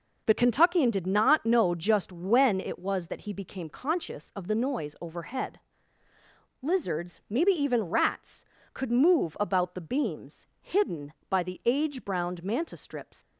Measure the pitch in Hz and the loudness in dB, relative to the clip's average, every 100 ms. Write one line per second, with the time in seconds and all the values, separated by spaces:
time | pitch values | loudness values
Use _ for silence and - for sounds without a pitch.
0 | _ _ - - 240 233 339 359 254 196 | _ _ 0 4 4 4 4 4 2 2
1 | 170 208 233 302 226 240 185 175 185 208 | 0 2 4 2 4 4 4 2 2 0
2 | - 175 180 240 269 190 190 - 185 196 | 0 -8 2 4 4 2 -4 -6 -2 -2
3 | 170 175 208 185 190 190 160 - 269 349 | -4 -8 -6 -8 -8 -8 -10 -6 -4 -2
4 | - 147 - - 180 214 262 233 151 - | -4 -10 -8 -10 -2 -2 0 -2 -6 -8
5 | 170 165 - 254 185 - _ _ _ _ | -8 -8 -6 -6 -6 -8 _ _ _ _
6 | _ _ _ _ _ _ 269 370 196 156 | _ _ _ _ _ _ 0 0 0 -4
7 | 175 - _ 220 359 349 277 233 175 214 | -4 -12 _ 2 2 2 2 0 0 0
8 | 277 110 - - - _ _ - 233 240 | 0 -2 -12 -12 -14 _ _ -8 0 4
9 | 320 339 170 - 196 185 180 180 160 269 | 6 4 2 -2 0 0 0 -4 -4 0
10 | 247 143 135 - - _ - 392 320 165 | 0 -4 -10 -12 -14 _ 0 0 2 -2
11 | 147 _ _ 190 175 180 233 269 311 277 | -8 _ _ -2 -2 0 0 2 0 -4
12 | - 185 175 180 175 240 330 170 - 151 | -4 -2 -2 -4 -2 -2 -4 -8 -8 -10
13 | - - - | -10 -14 -14